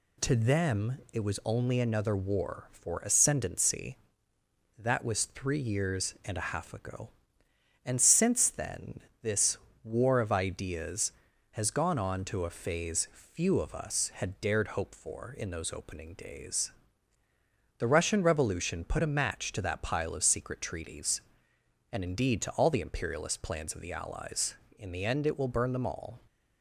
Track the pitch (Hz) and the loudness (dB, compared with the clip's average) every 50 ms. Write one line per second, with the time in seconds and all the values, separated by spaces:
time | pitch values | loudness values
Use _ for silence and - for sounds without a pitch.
0 | _ _ _ - - - 139 117 110 120 139 160 175 156 117 101 104 117 131 - | _ _ _ -6 0 2 4 4 6 4 4 4 4 2 2 2 0 -2 -4 -6
1 | - - - 117 101 104 98 - - 110 110 120 123 123 127 123 123 117 110 107 | -10 -6 -6 -2 -2 -2 -2 -2 -2 0 0 2 2 2 2 2 2 2 2 2
2 | 104 113 104 98 95 98 101 95 - - - - - - - - - 90 85 85 | 2 2 0 0 0 0 0 0 0 -2 -4 -10 -12 -18 -20 -12 -6 -6 -6 -4
3 | - - - - - 147 147 135 104 87 87 - - - - - - 123 131 _ | 0 2 6 6 6 6 6 2 0 -2 0 2 2 2 0 -2 -8 -10 -12 _
4 | _ _ _ _ _ _ _ _ _ _ _ _ _ _ _ - 104 117 123 127 | _ _ _ _ _ _ _ _ _ _ _ _ _ _ _ -6 -2 0 0 0
5 | - 117 107 - - - - - - 135 143 151 131 113 101 98 98 92 92 92 | 0 -2 0 0 -2 -2 -4 -6 -4 -2 -2 -2 -2 -2 0 0 0 0 0 -2
6 | - - - - - - 92 90 - - - 82 - - - - - - - - | -4 -4 -6 -8 -8 -6 -6 -4 -4 -4 -4 -6 -8 -8 -16 -14 -12 -14 -12 -12
7 | 117 - _ _ _ _ _ _ _ _ _ _ _ _ _ _ _ 135 127 127 | -14 -14 _ _ _ _ _ _ _ _ _ _ _ _ _ _ _ -4 2 6
8 | - - - - 220 240 240 - - - - - 78 87 87 87 - - - - | 8 8 8 8 8 6 6 4 4 4 2 -2 -6 -6 -8 -10 -10 -12 -12 -14
9 | - _ _ _ - 113 101 - - - - - - - _ _ - 110 113 117 | -16 _ _ _ -4 -2 2 4 2 2 2 -2 -12 -20 _ _ -10 -2 2 2
10 | 127 131 131 123 113 107 110 95 95 95 90 - 98 92 87 82 80 85 90 104 | 4 4 4 4 4 2 2 2 2 0 -2 -4 -6 -4 -4 -6 -6 -6 -2 -2
11 | - - - - _ _ _ _ _ _ - - 110 - - 143 156 180 175 123 | -2 -2 -2 -10 _ _ _ _ _ _ -6 -2 -2 0 0 2 0 2 2 0
12 | 98 95 92 92 92 - - 95 87 85 - - - 98 85 85 85 82 80 - | 0 0 -2 -2 -4 -4 -2 -2 -2 -4 -6 -6 -6 -4 -4 -4 -4 -2 -2 -2
13 | - - - - - - _ - 170 196 175 107 78 - - - - 101 - - | -2 -4 -8 -20 -20 -14 _ -2 0 2 2 2 0 -2 -6 -10 -8 -4 -2 -2
14 | - - - - 104 92 95 - - 104 104 110 101 - - 104 95 - - - | -2 -2 -4 -6 -6 -6 -4 -4 -2 0 2 2 0 0 -2 -6 -6 -6 -10 -16
15 | - - - - - 113 131 - 117 98 87 82 82 - - 78 - - - 73 | -12 -12 -10 -10 -12 -12 -8 -8 -6 -6 -4 -4 -6 -6 -6 -8 -10 -12 -14 -14
16 | 80 80 - - - - - - 69 - - - - - - - _ _ _ _ | -14 -14 -14 -14 -14 -12 -12 -12 -10 -4 -2 -2 -2 -4 -6 -20 _ _ _ _
17 | _ _ _ _ _ _ _ _ _ _ _ _ _ _ _ _ 120 117 139 165 | _ _ _ _ _ _ _ _ _ _ _ _ _ _ _ _ 2 4 6 4
18 | 170 - 214 208 175 165 165 147 135 107 92 90 - - - 82 82 - - 147 | 6 4 2 4 6 4 6 6 4 2 2 0 -2 -4 -4 -6 -2 0 0 2
19 | 165 151 143 147 139 104 - - - - - 113 95 85 - - - - - 85 | 2 0 0 0 0 -2 -2 -4 -6 -4 -4 -2 -2 -2 -4 -4 -4 -2 -2 -2
20 | 82 82 82 80 - - - - - - - - - - - 82 80 - - - | -2 -2 -2 2 2 2 2 2 -2 -8 -8 -6 -6 -8 -6 -8 -8 -10 -12 -6
21 | - - - - - _ _ _ _ _ _ _ _ _ _ _ _ _ - 110 | -2 -2 -2 -2 -4 _ _ _ _ _ _ _ _ _ _ _ _ _ -6 -4
22 | 90 87 90 95 127 135 117 82 - - - - 127 165 156 107 78 71 - - | -4 -2 0 0 2 2 2 0 -2 -4 2 2 4 4 4 2 -2 -4 -6 -4
23 | 92 80 76 78 80 - - - - - 82 78 80 80 - 82 82 85 85 80 | -4 -4 -4 -6 -4 -6 -6 -6 -4 -6 -6 -6 -6 -8 -10 -10 -10 -8 -8 -8
24 | 82 82 85 - - - - - - - - - - _ - - 110 92 85 87 | -8 -8 -10 -10 -10 -8 -4 -4 -4 -4 -6 -12 -20 _ -18 -14 -10 -8 -6 -2
25 | 95 110 131 147 147 151 - - 135 127 120 117 123 127 127 127 123 95 - - | -2 0 0 2 0 0 0 0 -2 -2 0 0 0 0 0 -2 -2 -2 -4 -6
26 | - - 117 - _ _ _ _ _ _ _ _ | -10 -14 -14 -16 _ _ _ _ _ _ _ _